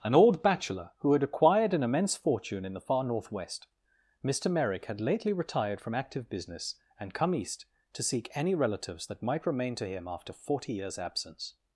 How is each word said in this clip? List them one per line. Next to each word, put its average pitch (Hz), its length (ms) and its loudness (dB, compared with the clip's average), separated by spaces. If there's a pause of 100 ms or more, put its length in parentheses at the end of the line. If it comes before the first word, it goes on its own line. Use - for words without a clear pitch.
An 113 120 2
old 190 260 8
bachelor 98 560 0
who 143 160 4
had 143 80 6
acquired 180 540 6
an 147 80 2
immense 147 340 2
fortune 104 480 0
in 95 80 -6
the 95 80 -8
far 147 220 -2
Northwest, 110 640 -6 (560)
Mister 139 260 0
Merrick 127 360 0
had 104 140 -6
lately 185 320 0
retired 117 480 -2
from 113 140 -6
active 127 340 -6
business 87 460 -8 (260)
and 98 140 -10
come 175 220 0
East - 300 -6 (280)
to - 100 -6
seek - 320 -4
any 175 200 0
relatives 104 500 -2
that - 160 -10
might 135 240 -2
remain 127 300 -2
to 113 100 -4
him 92 220 -6
after 87 260 -10
forty 135 400 -4
years' 95 240 -6
absence. - 560 -8 (220)